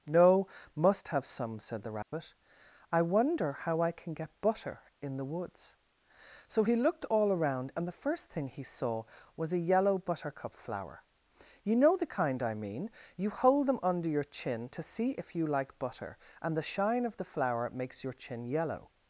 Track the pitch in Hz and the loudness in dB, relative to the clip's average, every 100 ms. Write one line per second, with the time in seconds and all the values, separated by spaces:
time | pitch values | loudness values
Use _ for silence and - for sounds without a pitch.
0 | - 165 180 190 190 - - - 175 202 | 4 8 8 8 2 -10 -12 2 2 2
1 | - 151 - - 117 110 - 110 110 107 | -2 -4 -2 -6 -6 -6 -6 -6 -6 -8
2 | - 160 - _ _ - - - - 170 | -6 -8 -10 _ _ -20 -20 -20 -2 0
3 | 170 196 262 339 156 139 - 165 170 - | 4 4 4 2 -2 -2 -2 0 0 -2
4 | - 156 156 _ 208 220 - - - _ | -10 -8 -10 _ 0 0 -8 -10 -18 _
5 | 143 135 135 165 175 - - - _ _ | -8 -6 -6 -6 -8 -12 -16 -16 _ _
6 | _ - - - - - 214 233 269 - | _ -20 -20 -20 -2 2 4 4 4 2
7 | - 220 208 185 151 131 131 170 175 - | 0 2 4 4 2 0 -4 -4 -4 -4
8 | 277 339 - - 135 - 131 - 123 113 | -4 -4 -4 -6 -6 -6 -6 -2 -2 -2
9 | 113 - - - 160 180 170 185 196 190 | -6 -18 -18 -8 -2 0 4 4 4 2
10 | 180 165 151 - 120 - - 104 87 78 | -2 -4 -6 -8 -12 -12 -8 -6 -6 -14
11 | _ _ _ _ - - 196 226 294 359 | _ _ _ _ -20 -8 0 6 6 4
12 | 320 - 156 131 120 107 104 107 214 - | -2 0 0 0 -2 -4 -6 -6 -8 -12
13 | - - 202 - 254 285 277 247 180 180 | -18 -6 -6 4 6 6 2 2 0 0
14 | 165 147 143 - 147 117 120 - - - | 0 0 -2 -4 -4 -4 -4 -8 -8 -2
15 | 240 - - 170 156 143 139 _ 127 - | -2 -2 -6 -4 0 0 -2 _ -6 -6
16 | 82 - - - 160 156 151 - 202 240 | -12 -12 -20 -8 -2 -2 -2 0 0 0
17 | 240 - - - 127 117 120 127 131 - | -2 -6 -8 -2 0 0 -2 -4 -8 -6
18 | 131 120 - 117 120 147 160 104 - _ | -8 -8 -10 -8 -4 -2 -2 -6 -12 _